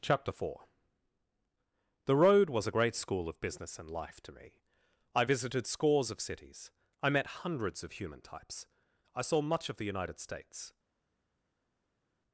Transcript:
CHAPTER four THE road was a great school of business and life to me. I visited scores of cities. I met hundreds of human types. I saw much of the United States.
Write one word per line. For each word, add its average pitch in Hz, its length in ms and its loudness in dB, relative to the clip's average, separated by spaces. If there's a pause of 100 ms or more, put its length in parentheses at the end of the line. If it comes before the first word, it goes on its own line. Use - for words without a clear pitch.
CHAPTER - 280 0
four - 340 -8 (1400)
THE 135 100 4
road 190 340 8
was 113 160 0
a 110 60 0
great 113 260 2
school 87 320 -2
of 80 140 -6
business - 400 -8
and 80 100 -14
life 78 300 -8
to - 100 -18
me. - 300 -20 (520)
I 123 120 4
visited 123 420 0
scores 143 460 2
of 92 80 -10
cities. - 500 -12 (320)
I 139 80 2
met 143 320 -2
hundreds 117 420 -4
of 82 100 -12
human 76 280 -10
types. - 460 -14 (480)
I 127 80 -2
saw 156 180 2
much 160 280 -2
of 113 80 -8
the 104 100 -4
United 92 320 -4
States. - 540 -14 (1600)